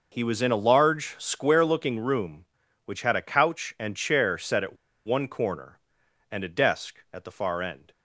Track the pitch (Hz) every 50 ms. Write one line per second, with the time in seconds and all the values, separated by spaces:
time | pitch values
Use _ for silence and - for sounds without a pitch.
0 | _ _ _ 123 120 117 113 101 123 127 120 104 101 117 123 139 151 156 156 156
1 | 143 - - - - - - - 135 143 156 165 165 156 165 156 - 143 120 110
2 | 110 127 139 123 98 82 76 78 85 _ _ _ _ _ _ _ _ - 101 -
3 | - 120 110 95 - - - 139 151 170 160 - - - - _ 113 107 101 -
4 | - - 151 143 120 98 87 80 - - 120 104 95 - - _ _ _ _ _
5 | _ 107 123 139 139 127 - - 120 101 87 73 65 69 87 _ _ _ _ _
6 | _ _ _ _ _ _ 107 101 95 87 85 101 139 117 82 - - - _ -
7 | _ _ - 92 _ 90 - - 104 92 87 87 90 90 76 65 78 _ _ _